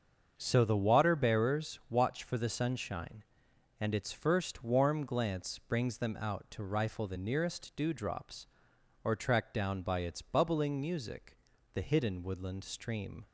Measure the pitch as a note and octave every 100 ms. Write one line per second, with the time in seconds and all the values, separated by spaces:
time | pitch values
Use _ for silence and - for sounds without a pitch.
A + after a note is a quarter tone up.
0 | _ _ _ _ - B2+ A2 G#2 G2+ B2
1 | E3 D#3+ B2 A2 A#2+ D3 D#3 - - A#2
2 | B2 - - A#2+ A#2 - B2 B2 - F2+
3 | - A2 - _ _ _ _ _ G#2+ G#2
4 | - - D3+ F3+ - - A#2+ B2 C#3 D3+
5 | C#3 A#2+ A2 F#2 - - _ A#2 B2 -
6 | A#2 G#2 G#2+ G2 - - G2 G#2 A2 -
7 | G#2 F#2 G2 C#3+ F3 - - - D#3 C3
8 | G2+ F2 - - - _ _ _ _ _
9 | A2+ A2 - A#2 - A2 G2 F#2+ F#2 F2+
10 | F2 - - C3 E3 D#3 D3 C#3+ D3 F3
11 | A2+ - - _ _ _ _ - F#2 D3+
12 | A#2 F2+ F2+ F#2+ F#2 F#2+ - - - A2+
13 | G2 F2+ G#2